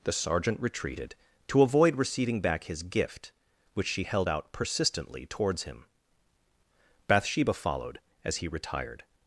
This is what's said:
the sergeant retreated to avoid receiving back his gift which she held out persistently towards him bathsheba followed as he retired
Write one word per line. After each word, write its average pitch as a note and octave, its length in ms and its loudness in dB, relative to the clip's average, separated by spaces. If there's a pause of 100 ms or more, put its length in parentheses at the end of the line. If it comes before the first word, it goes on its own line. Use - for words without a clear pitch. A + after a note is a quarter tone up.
the - 80 0
sergeant F2 480 0
retreated - 540 -6 (360)
to C#3 120 8
avoid D3 340 8
receiving A#2+ 460 0
back E2 220 0
his E2 180 -8
gift - 500 -4 (440)
which G2 100 0
she - 180 -4
held F#2 280 0
out D2+ 240 -4
persistently - 760 -4
towards F#2+ 380 -2
him A#1+ 220 -12 (1200)
bathsheba G#2+ 460 4
followed C2 460 -4 (240)
as - 140 -2
he E2+ 100 -6
retired C2+ 580 -6 (220)